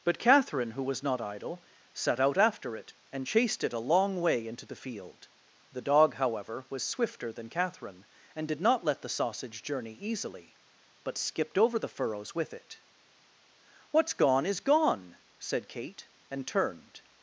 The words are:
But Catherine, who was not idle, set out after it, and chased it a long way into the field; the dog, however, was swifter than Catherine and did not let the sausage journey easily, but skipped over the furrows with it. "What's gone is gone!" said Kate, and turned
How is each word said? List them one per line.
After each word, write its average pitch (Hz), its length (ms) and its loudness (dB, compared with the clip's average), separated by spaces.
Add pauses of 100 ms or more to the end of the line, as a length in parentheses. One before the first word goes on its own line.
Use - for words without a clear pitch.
But 170 160 0
Catherine, 220 520 4
who 131 120 -4
was 131 200 -4
not 127 180 0
idle, 107 420 -8 (300)
set 123 260 -2
out 139 180 4
after 196 380 2
it, - 180 -14 (180)
and 135 160 -6
chased - 380 0
it 120 100 0
a 117 60 -2
long 180 420 2
way 131 260 2
into 117 180 -10
the 113 120 -12
field; 101 500 -12 (460)
the 127 80 -4
dog, 143 340 6
however, 117 540 -2
was 131 160 -6
swifter - 480 -4
than 113 160 -10
Catherine 113 560 -6 (280)
and 156 140 -4
did 147 140 -2
not 214 240 2
let 147 160 0
the 123 100 -8
sausage 113 500 -4
journey 117 340 -6
easily, 117 600 -8 (480)
but 131 140 -6
skipped - 400 -4
over 233 220 4
the 131 120 -4
furrows 107 420 -4
with 160 200 -4
it. - 280 -16 (1080)
"What's 320 220 2
gone 135 320 4
is 190 160 -2
gone!" 156 560 2 (220)
said 120 280 -4
Kate, 139 400 -12 (240)
and 135 160 -6
turned 107 540 -2 (220)